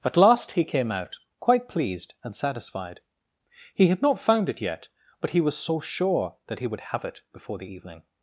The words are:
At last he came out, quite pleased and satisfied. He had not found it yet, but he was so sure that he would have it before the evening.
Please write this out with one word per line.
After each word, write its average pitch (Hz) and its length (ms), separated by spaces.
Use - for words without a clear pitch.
At 131 140
last 220 360
he 170 100
came 123 280
out, 92 260
quite 240 280
pleased 98 560
and 110 120
satisfied. 98 640
He 190 140
had 180 140
not 285 180
found 220 300
it - 120
yet, 85 260
but - 120
he 170 100
was 151 160
so 160 220
sure 151 560
that 107 120
he 123 80
would 107 140
have - 240
it - 160
before - 260
the 95 140
evening. 90 340